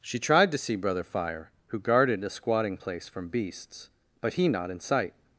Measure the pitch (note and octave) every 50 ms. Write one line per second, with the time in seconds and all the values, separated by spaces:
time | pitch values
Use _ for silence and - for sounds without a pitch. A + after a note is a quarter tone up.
0 | - - - A#2+ - - D3+ E3+ G3+ F#3 D3+ C3 - - A2+ F#2+ F#2 G2+ F#2 F2+
1 | F2 - - G2 E2+ E2 E2 D#2+ D#2+ - _ _ _ _ - G#2 G2 A#2 A#2 B2
2 | C3+ C3 A2+ F#2 G2+ G2 - - - A#2 A2+ A2 A2 G#2 F#2 F2+ - F#2+ F2+ E2+
3 | - - _ F#2+ F2+ E2+ E2+ A#2+ G#2 F2 - - - _ - - - _ _ _
4 | _ _ _ _ - A2+ - E3+ F3+ E3+ A#2 F2+ F2+ F2+ F2+ F2 - - C#3+ C3
5 | G2+ F2 _ _ _ _ _